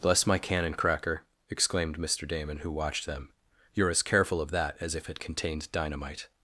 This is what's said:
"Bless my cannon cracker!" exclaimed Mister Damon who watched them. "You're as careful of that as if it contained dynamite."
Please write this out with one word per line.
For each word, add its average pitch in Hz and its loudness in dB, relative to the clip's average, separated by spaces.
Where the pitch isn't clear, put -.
"Bless 90 4
my 95 4
cannon 85 0
cracker!" 80 0
exclaimed 82 0
Mister 80 -2
Damon 76 -4
who 80 -6
watched 76 -4
them. 71 -8
"You're 95 4
as 85 4
careful 95 4
of 73 -2
that 78 0
as 82 -4
if 80 -6
it 76 -10
contained 78 -4
dynamite." 73 -4